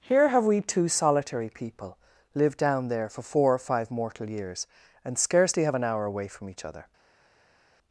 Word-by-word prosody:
Here 280 +3 +5
have 250 -3 +4
we 210 -1 +3
two 180 -2 0
solitary 145 -8 +1
people 110 -5 -13 0.4
lived 145 0 +1
down 135 -4 0
there 115 -2 -3
for 110 +4 -11
four 135 +2 +3
or 130 - 0
five 125 -2 -3
mortal 115 -2 -6
years, 100 -4 -7 0.4
and 125 -1 -6
scarcely 175 -2 +4
have 150 -3 0
an 125 - -1
hour 110 -3 -2
away 100 -1 -5
from 100 0 -15
each 95 - -15
other. - - -13
125 Hz, 180 wpm, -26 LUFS, 110-150 Hz, 0.4 s, Here